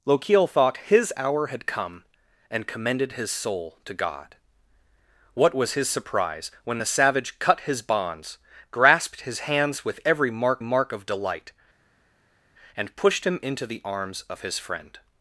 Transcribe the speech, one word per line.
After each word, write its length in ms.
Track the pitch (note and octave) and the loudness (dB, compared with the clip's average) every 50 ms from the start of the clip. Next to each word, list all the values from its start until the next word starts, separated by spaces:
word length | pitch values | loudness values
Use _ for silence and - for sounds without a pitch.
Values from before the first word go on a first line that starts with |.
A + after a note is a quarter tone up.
| _ | _
Lochiel 440 | C#3 C#3+ C#3 - - G3+ G3 F3+ - | 2 2 2 4 4 6 6 6 4
thought 280 | - D3+ C3 B2+ - | 4 4 4 4 2
his 360 | - - - G3+ A#3 A#3+ - - | -4 0 4 4 4 4 2 -4
hour 320 | - C3+ C#3 C#3+ D3+ D3+ | -4 -2 -2 0 -2 -2
had 180 | C#3 C#3 B2 - | -4 -6 -8 -6
come 400 | - - A2+ G2 F2 F2 F2+ _ _ _ _ _ _ _ _ _ _ | -6 -4 -4 -6 -6 -8 -14 _ _ _ _ _ _ _ _ _ _
and 180 | A2+ A2 G#2+ | -6 -6 -6
commended 460 | - - A2+ A2+ A#2+ B2+ C3 C3+ C3 A#2 | -6 -8 -4 -2 -2 0 0 -2 -4 -4
his 180 | B2+ A2+ G2+ | -8 -6 -6
soul 460 | - - - A2+ G2+ F2+ E2+ D#2+ _ _ _ | -6 -4 -4 -4 -4 -4 -6 -10 _ _ _
to 80 | - G2 | -12 -6
God. 420 | F2 F2+ E2+ D2 C#2+ D2 _ - _ _ _ _ _ _ _ _ _ _ _ _ _ _ _ _ _ _ _ _ | -4 -4 -4 -4 -8 -14 _ -20 _ _ _ _ _ _ _ _ _ _ _ _ _ _ _ _ _ _ _ _
What 200 | A#2+ C#3 C3+ C3 | 4 4 4 4
was 200 | C3 B2 - - | 2 -2 0 0
his 160 | C#3+ C3 - | -2 -2 -2
surprise 640 | - C3+ - - - G#2 F2+ E2 D#2 D#2+ - - - - _ | -2 -4 -6 -2 -2 0 0 0 -4 -10 -12 -14 -16 -12 _
when 160 | A#2 A#2+ | -6 -6
the 80 | A#2 A2+ | -4 -4
savage 520 | - - - C3+ C#3 C3 C3+ B2 - - | -2 2 4 4 4 4 2 -4 -4 -10
cut 240 | _ - F3 F3+ - | _ 2 2 2 2
his 200 | - - C#3 A#2+ | 2 -4 -4 -4
bonds, 560 | - - A2 G#2 F#2 F2 D#2+ D#2 D2+ - - _ _ _ - - - _ | 0 0 0 0 0 -2 -6 -10 -12 -16 -18 _ _ _ -20 -20 -20 _
grasped 500 | - A#2 B2+ C#3 D#3 E3+ - - - - | 2 6 8 8 8 8 2 -8 -12 -12
his 180 | - C3 A2+ - | -10 -8 -8 -6
hands 440 | - - D3 D3 D3 D3 C#3 - - | -4 0 2 2 2 0 -2 -4 -4
with 160 | A2 - - _ | -6 -6 0 _
every 260 | D3+ D#3+ D3+ C#3+ B2 | 2 4 4 2 0
mark 320 | A2+ A2+ A#2+ B2+ C3 - | 0 0 0 0 0 0
mark 320 | A#2 A#2 B2+ B2+ C3 - | -2 0 0 0 0 0
of 140 | A2+ G#2 F#2+ | -6 -10 -4
delight, 460 | - G2+ G2 G2+ F#2 F2 D#2+ _ - _ _ _ _ _ _ _ _ _ _ _ _ _ _ _ _ _ _ _ _ _ _ - - _ | -4 -4 -2 -2 -4 -4 -4 _ -18 _ _ _ _ _ _ _ _ _ _ _ _ _ _ _ _ _ _ _ _ _ _ -20 -14 _
and 200 | - G#2 - _ | -8 -8 -8 _
pushed 300 | - - G3+ F#3+ - - | 2 2 2 2 2 -2
him 120 | F#3+ F3+ - | -2 -2 -2
into 240 | - C3 C3+ - C3 | -4 -6 -6 -6 -6
the 160 | A2 A#2 A2+ - | -8 -10 -10 -8
arms 380 | G2+ G2 G2 G2 F#2+ F#2+ - - - | -6 -6 -6 -6 -8 -10 -14 -12 -12
of 120 | F2 - | -12 -10
his 160 | - F#2+ - | -8 -8 -8
friend. 400 | - - - F2+ E2 D2+ - - - _ _ _ _ | -8 -6 -8 -8 -8 -8 -16 -20 -20 _ _ _ _